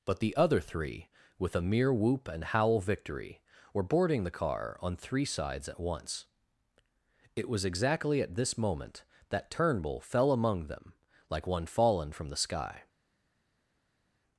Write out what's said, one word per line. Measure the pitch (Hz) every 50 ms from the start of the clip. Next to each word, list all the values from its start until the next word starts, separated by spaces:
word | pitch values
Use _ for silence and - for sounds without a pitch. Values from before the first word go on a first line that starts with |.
| _
But | - 95 -
the | 110 110 -
other | 143 165 170 147 92
three, | - - - 82 78 65 57 - - _ _ - - - _
with | _ 95 85 -
a | 92
mere | 87 92 107 117 127 135 131
whoop | 110 104 117 135 135 -
and | - 80 82 82
howl | - - 110 110 113 113 107
victory, | 90 98 98 - - - 71 65 50 - 82 - _ _ - - - - _
were | 104
boarding | 92 90 151 170 185 165 147 117 92
the | 87
car | - - 85 76 64 52 53 57 - -
on | - 90 87
three | - - - 127 135 143
sides | - - - 76 69 67 69 -
at | - - -
once. | 85 87 85 - - - - - - _ _ _ _ _ _ _ _ _ _ _ _ _ _ _ _ _ _ _ _ _ _
It | - 104
was | - 120 98 92
exactly | 95 87 87 117 135 156 160 - 147 147 139
at | 110 - 87
this | 107 127 - -
moment | - 110 101 87 69 62 55 - - - _ _ - - _
that | - 98 - _
Turnbull | - - 165 170 135 98 78 73 65 60
fell | - - - 120 131 143
among | 135 117 113 113 104 87 80
them | 73 71 - - 87 - _ _ _ _ _ _ _
like | - 78 -
one | 92 90 85 85
fallen | - - - 117 117 104 87 78 73
from | 80 - 82 71
the | 71
sky. | - - - 90 80 62 50 - - - _ _ _ _ _ _ _ _ _ _ _ _ _ _ _ _ _ _ _ _ _ _ _ _ _ _ _ _ _ _